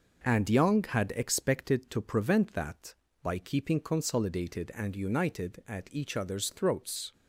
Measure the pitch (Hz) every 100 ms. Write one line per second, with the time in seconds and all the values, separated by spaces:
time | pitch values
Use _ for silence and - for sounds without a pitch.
0 | _ _ 127 113 101 117 175 214 180 120
1 | 104 - - - - 135 - 131 - 113
2 | - 113 110 214 196 - 76 - - _
3 | _ _ 87 90 - 139 - 156 - 160
4 | - 123 104 87 87 - 87 - 104 95
5 | 98 127 175 - 90 - - 101 - 147
6 | 139 113 92 98 - - 190 123 - -
7 | - _